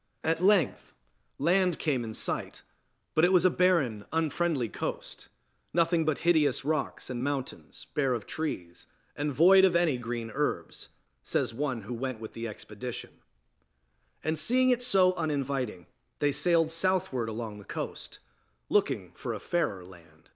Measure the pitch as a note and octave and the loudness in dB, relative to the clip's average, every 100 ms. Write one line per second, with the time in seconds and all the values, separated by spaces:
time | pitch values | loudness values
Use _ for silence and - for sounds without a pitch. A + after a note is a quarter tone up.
0 | _ _ D#3 E3 F#3 G3+ A#2 - - _ | _ _ -4 2 4 4 2 -6 -20 _
1 | _ _ _ - D3 F#3+ F#3 D#3 D#3 C3 | _ _ _ -4 0 2 2 0 -2 -2
2 | A2+ G#2+ - D3 G2 - _ _ _ _ | 0 0 0 0 -6 -14 _ _ _ _
3 | _ - F3 F#3 E3+ C3 F#3 F3 B2+ G#2+ | _ 2 4 6 4 4 4 4 0 -4
4 | - D#3+ D#3+ - F3 C#3+ A#2 - D3+ F#2 | -4 -2 -2 0 0 2 -2 -2 -4 -4
5 | - - - _ _ _ _ E3+ E3 E3 | -10 -14 -16 _ _ _ _ 0 2 2
6 | D3+ C#3 E3+ D#3+ D3 B2 C#3 D#3 G2 - | 0 0 2 4 2 0 0 0 -2 -8
7 | - A#2+ C#3 C#3 B2+ F#2 D2+ - - - | -6 -2 -2 -2 -4 -10 -14 -16 -6 -2
8 | C3+ A#2+ - - D#3+ G#2 E2+ E2+ - _ | 0 0 -4 -4 -4 -4 -12 -18 -20 _
9 | _ - D3 C3 F3 F#3+ F#3 E3 E3+ B2+ | _ -4 -4 4 6 6 6 2 0 -2
10 | A#2 A#2+ A2+ B2 C#3+ F2+ E2 - - _ | -4 -4 -4 -2 -2 -2 -8 -14 -14 _
11 | _ _ - D#3 B2+ A2+ C#3+ A#2+ G#2 A#2 | _ _ -2 0 0 -2 -4 -4 -6 -6
12 | C3 A2+ A2 A2+ A2+ G#2 - G#2 B2+ - | -6 -6 -10 -6 -8 -8 -14 -8 -6 -6
13 | - _ _ _ _ _ _ _ _ _ | -12 _ _ _ _ _ _ _ _ _
14 | _ _ D#3 D#3+ - B3+ B3+ B3 - G3 | _ _ -2 2 2 4 4 2 2 4
15 | F#3 F3+ D#3 D3 C3+ C3+ A#2 F2+ - _ | 4 2 -2 -2 -2 -2 -2 -6 -16 _
16 | _ _ D3 C3+ F3+ E3+ D#3 - F#3+ F#3+ | _ _ 0 2 2 2 4 2 2 0
17 | - C3 A2 A2 A2+ G#2 G2 D#3+ A#2+ E2+ | -2 -4 -4 -4 -6 -8 -8 -6 -6 -6
18 | - - _ _ _ _ _ G3+ G3+ A2+ | -12 -14 _ _ _ _ _ 0 0 -6
19 | F2+ - B2+ G#2+ - F3 C#3+ G2 F2+ F2+ | -6 -10 -6 -6 -2 -2 0 -4 -12 -16
20 | E2 D#2+ - | -18 -20 -20